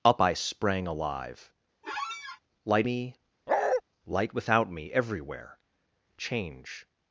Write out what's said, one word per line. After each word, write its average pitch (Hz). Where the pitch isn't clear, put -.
Up 120
I 90
sprang 95
alive, 71
Light 107
me, 123
light 90
without 113
me, 80
everywhere 73
Change 80